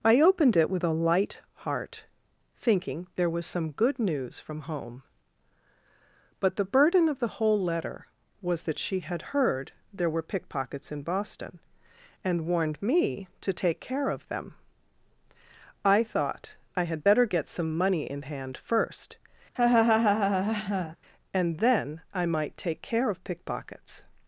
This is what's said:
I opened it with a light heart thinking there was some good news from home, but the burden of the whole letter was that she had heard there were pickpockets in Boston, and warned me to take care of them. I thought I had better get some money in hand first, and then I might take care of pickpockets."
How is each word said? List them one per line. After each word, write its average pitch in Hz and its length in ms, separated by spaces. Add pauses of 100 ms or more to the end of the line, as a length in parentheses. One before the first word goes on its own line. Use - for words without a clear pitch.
I 226 160
opened 302 380
it 160 120
with 185 140
a 165 100
light 165 480 (160)
heart - 480 (520)
thinking 175 580
there 175 140
was 170 160
some 160 260
good 247 280
news 156 400
from 151 220
home, 131 420 (1400)
but 185 160
the 196 100
burden 320 420
of 294 120
the - 180
whole 214 260
letter 165 440 (340)
was 175 220
that - 160
she 190 220
had 165 320
heard 175 400 (200)
there 175 160
were 160 140
pickpockets - 680
in 147 120
Boston, 180 560 (640)
and 170 240
warned 165 340
me 202 460 (140)
to 190 120
take 175 260
care 262 300
of 135 180
them. - 280 (1300)
I 202 180
thought - 520 (200)
I 180 80
had 160 220
better 214 220
get 180 240
some 160 280
money 175 320
in 143 120
hand 135 360
first, - 600 (2250)
and 170 240
then 165 420 (120)
I 180 120
might 160 320
take 165 240
care 233 300
of 180 120
pickpockets." - 840 (220)